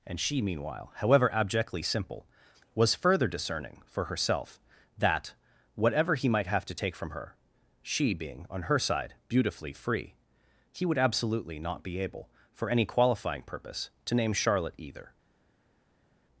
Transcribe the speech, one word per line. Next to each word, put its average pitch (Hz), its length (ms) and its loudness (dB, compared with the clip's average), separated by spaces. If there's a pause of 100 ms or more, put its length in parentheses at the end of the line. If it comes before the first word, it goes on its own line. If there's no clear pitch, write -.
And 87 140 -6
she 143 220 0
meanwhile, 73 540 -4
however 123 380 6
abjectly 110 480 0
simple, - 460 -4 (460)
was 110 220 4
further 180 320 2
discerning, 80 580 -6
for 92 200 -4
herself, - 540 -2 (380)
that, 87 360 0 (420)
whatever 131 400 2
he 131 140 2
might 107 180 2
have 95 180 0
to 90 100 -8
take 92 220 -4
from 80 160 -8
her 78 240 -10 (460)
she 127 320 0
being, 78 360 -8
on 92 140 -6
her 143 140 2
side, 69 360 -2 (140)
beautifully 104 440 0
free 104 420 -4 (580)
he - 140 -4
would 156 120 0
absolutely 110 600 0
not 82 240 -4
be 90 160 -6
able, 92 320 -6 (240)
for 104 160 -4
any 117 160 4
qualifying 101 560 2
purpose, - 480 -10 (140)
to - 100 -2
name 113 180 2
Charlotte 101 460 2
either. - 340 -14 (1300)